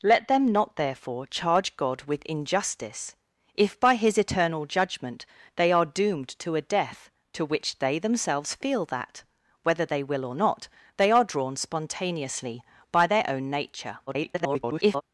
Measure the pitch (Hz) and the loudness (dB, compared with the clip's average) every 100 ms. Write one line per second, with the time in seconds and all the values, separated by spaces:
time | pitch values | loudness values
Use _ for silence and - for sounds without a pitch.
0 | 202 226 - 269 269 208 - - 143 131 | 4 2 4 2 4 2 0 -2 -4 -4
1 | - 120 135 - 170 175 190 - 135 127 | -8 -8 -8 -4 2 2 2 -2 -2 -2
2 | 143 147 - 156 143 185 - - 107 - | -4 -6 -4 -6 0 -2 -2 -8 -10 -12
3 | - - _ _ _ - 202 - 254 240 | -16 -18 _ _ _ 0 0 4 4 6
4 | 220 214 196 190 170 160 147 185 185 - | 4 4 0 2 0 0 -2 0 0 -2
5 | 123 120 - - - - 175 175 165 185 | -10 -10 -16 -20 -14 0 4 4 2 0
6 | 208 165 131 - 175 156 151 202 135 - | 0 0 -6 -8 -4 -4 0 0 0 -8
7 | - _ _ - 151 151 - - 135 156 | -20 _ _ -6 -2 -2 -2 -2 -2 0
8 | 220 233 - 143 147 - 269 262 165 127 | 0 -2 0 -2 -4 -6 -2 -2 -2 -6
9 | - - _ _ _ _ 165 165 160 147 | -8 -16 _ _ _ _ 0 0 0 -2
10 | 139 139 131 131 202 - - - _ - | -2 -4 -4 0 0 0 -10 -20 _ 0
11 | 202 233 233 147 131 135 - 160 156 - | 4 4 2 -2 -2 -4 -4 -6 -6 -6
12 | 180 170 135 - 131 120 _ - _ 175 | -4 -4 -6 -6 -8 -10 _ -20 _ 2
13 | 170 - - 135 135 143 - - 120 - | 4 2 0 -4 -2 -4 -6 -10 -12 -12
14 | - 135 160 180 156 139 120 156 208 143 | -8 -6 -4 -4 -2 -2 -2 0 0 0
15 | _ | _